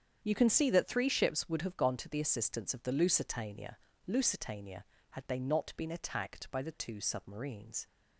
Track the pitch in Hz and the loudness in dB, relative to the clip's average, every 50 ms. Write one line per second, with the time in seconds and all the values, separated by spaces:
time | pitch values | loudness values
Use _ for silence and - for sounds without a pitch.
0 | _ _ _ _ _ 208 208 - 240 233 - - 302 262 190 185 175 - - 247 | _ _ _ _ _ 0 6 6 6 8 8 6 4 8 6 6 6 6 0 0
1 | 254 269 - - 202 - 151 - - - 160 156 165 185 - - 139 127 127 123 | 2 2 2 2 2 2 2 -2 -2 -2 -2 0 0 -4 0 2 2 2 2 0
2 | - - - 147 151 - - 123 110 - - 120 104 - - 120 - 127 131 147 | -6 -4 -4 -2 0 0 0 0 0 -2 -2 -4 -4 -4 -6 -4 -2 -2 2 4
3 | 170 185 - - - - - 123 110 107 101 104 104 101 - _ _ _ _ _ | 4 4 4 2 0 -2 -4 -6 -6 -6 -8 -8 -10 -10 -12 _ _ _ _ _
4 | _ - 202 269 254 - - - - - 107 104 101 98 92 104 - _ _ _ | _ -2 0 0 2 0 -2 -4 -6 -8 -6 -8 -8 -10 -10 -12 -12 _ _ _
5 | _ _ - 135 - - 127 131 127 135 151 156 - - - - 165 160 165 175 | _ _ -12 -12 -4 -4 -4 -2 0 2 2 2 0 -2 -8 -6 -6 -6 -6 -8
6 | - - - 113 95 - - - - - - 131 135 160 - _ - - 110 104 | -8 -6 -4 -4 -4 -4 -8 -14 -12 -6 -6 -4 -4 -6 -8 _ -10 -8 -8 -6
7 | - - - 101 _ - 101 104 127 143 117 104 107 110 110 - - _ _ _ | -6 -4 -6 -6 _ -8 -8 -6 -6 -6 -8 -10 -12 -10 -10 -10 -10 _ _ _
8 | _ _ _ | _ _ _